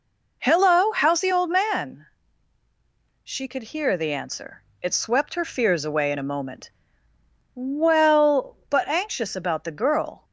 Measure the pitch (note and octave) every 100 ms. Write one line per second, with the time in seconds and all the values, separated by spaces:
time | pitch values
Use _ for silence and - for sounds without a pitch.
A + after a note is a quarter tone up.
0 | _ _ _ _ - E4+ F#4+ F4 G#4 -
1 | D4 E4+ F#4 F#4 F4 F4+ G#4+ C#4+ C#3 C3+
2 | D3+ _ _ _ _ _ _ _ _ _
3 | _ _ - - C4 B3+ A3+ D#4 D4 F3+
4 | D#3 C#3+ B2+ - - - _ _ F3+ -
5 | - B3 D4 F4 E4+ - A3 E3+ D3 D3+
6 | D3 C#3+ C#3 C#3+ C3+ - - _ _ _
7 | _ _ _ _ _ - B3+ D4 E4 D#4+
8 | D#4 D4+ D4+ C#4+ - _ _ C#4 A#3 E4
9 | G#4 - G#3+ F#3+ F3 D#3+ E3+ D3 B3 C4
10 | C3+ - _